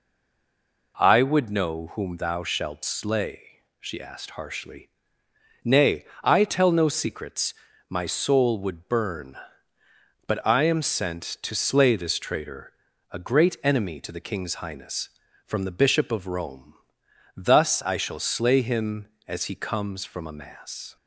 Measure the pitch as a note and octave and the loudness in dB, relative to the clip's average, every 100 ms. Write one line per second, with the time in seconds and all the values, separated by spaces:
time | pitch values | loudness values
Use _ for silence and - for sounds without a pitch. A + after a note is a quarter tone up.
0 | _ _ _ _ _ _ _ _ _ - | _ _ _ _ _ _ _ _ _ 2
1 | F2+ A2+ C3+ D3+ A2+ G#2 F2 D#2+ E2 - | 6 6 6 2 2 0 0 -2 -6 -4
2 | F#2+ F2 E2+ F2 E2+ - D#2+ D#2 - - | -4 -2 -4 -4 -4 -4 -4 -6 -8 -6
3 | G#2 A2 F2 - - _ _ _ - E2+ | -2 -2 -2 -8 -20 _ _ _ -12 -10
4 | C2+ C#2+ - - D2+ - - C#2+ - _ | -12 -14 -12 -10 -10 -10 -12 -16 -18 _
5 | _ _ _ _ _ _ A#2 C3+ C3+ D#2 | _ _ _ _ _ _ 4 6 6 2
6 | - - - D#3+ G#3 - F#3 E3+ D#3 - | -6 -4 2 4 4 4 4 4 2 0
7 | A2 - D2+ - - - _ _ _ F#2 | -4 -6 -10 -6 -6 -8 _ _ _ -4
8 | F2 - - C3+ B2 G#2+ G2 E2+ _ A#2+ | -2 -4 2 4 4 0 -4 -6 _ 0
9 | G#2 E2 C2+ C2+ - _ _ _ _ _ | 0 -6 -10 -16 -20 _ _ _ _ _
10 | _ _ - G#2+ G#2+ B2 D#3+ E3 D3 - | _ _ -2 0 4 4 4 2 0 -2
11 | F#2 E2+ - - - - - C#3 C3+ G#2+ | -4 -4 -10 -10 -8 -4 2 6 6 4
12 | E2+ - - E2 D2 C#2 - _ _ _ | -2 -6 -4 -6 -6 -12 -14 _ _ _
13 | _ F2+ F2+ C3+ F3 - C#3 C3+ F#2+ D2+ | _ -12 0 4 4 2 0 2 0 -6
14 | - E2+ - G2+ F2+ - F2 C#2+ B1+ - | -10 -12 -6 -6 -4 -6 -8 -10 -10 -10
15 | - _ _ _ _ G2+ F#2+ F2 C#3 - | -10 _ _ _ _ -4 -2 2 2 2
16 | C3 A2 F#2 F2+ D#2+ C2+ C#2 - _ _ | 0 -4 -2 -4 -4 -10 -20 -20 _ _
17 | _ _ _ - F#2 C3+ D#3+ - F#2 F#2+ | _ _ _ -6 6 6 6 -2 -2 -4
18 | - D#2 - - A#2 C3+ A#2 A#2 G#2+ G#2+ | -4 -6 -6 0 4 4 2 -2 -2 -4
19 | G2+ _ - F2+ - G2+ - G#2+ G2+ F#2+ | -10 _ -8 -6 -6 -6 -4 -4 -4 -6
20 | - F2 E2 D2+ D2+ - - - - _ | -10 -8 -8 -10 -14 -18 -16 -14 -16 _